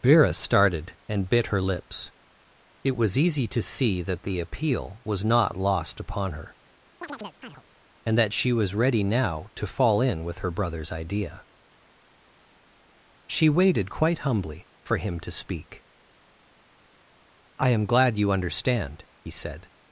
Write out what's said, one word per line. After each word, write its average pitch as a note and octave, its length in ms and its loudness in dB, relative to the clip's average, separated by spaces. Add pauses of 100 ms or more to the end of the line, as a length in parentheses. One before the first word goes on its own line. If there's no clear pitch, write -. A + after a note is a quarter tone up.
Vera B2+ 300 6
started F#2 640 2 (100)
and G2+ 220 -2
bit A#2+ 180 2
her G2 140 0
lips. - 500 -4 (760)
It C3 120 0
was A2 220 2
easy D3 300 2
to A2+ 140 -2
see G2 380 0
that F2 220 -4
the F#2 180 -2
appeal F2 640 -4
was G2+ 200 -2
not A2 340 2
lost F#2+ 420 0
upon F#2+ 320 -4
her, D#2 240 -12 (1500)
and A2 120 2
that A2 140 2
she - 220 0
was G2+ 200 0
ready A#2 300 2
now G2 520 -2
to G#2 100 -4
fall A2 340 2
in F#2+ 240 0
with E2+ 140 -6
her - 120 -4
brother's E2 420 -4
idea. E2+ 520 -6 (1800)
She D#3 220 2
waited D3 420 2
quite D#3+ 300 0
humbly F2 480 -2 (160)
for G#2 140 -2
him F2 220 -4
to E2+ 120 -6
speak. - 520 -6 (1700)
"I C3 120 2
am G#2+ 140 2
glad A#2+ 320 4
you G2+ 140 2
understand," F2+ 760 -2 (140)
he E2 140 -10
said. - 360 -6 (240)